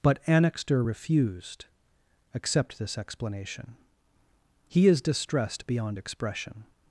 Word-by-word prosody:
But 140 -2 +5
Annixter 160 -5 +4
refused 115 - -1 0.7
accept - - -1
this 110 -1 -6
explanation. 110 +3 -9 0.9
He 180 +3 +5
is 175 -9 +7
distressed 145 -5 -2
beyond 110 -5 -3
expression. 110 +2 -8
120 Hz, 95 wpm, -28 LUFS, 105-150 Hz, 0.9 s, is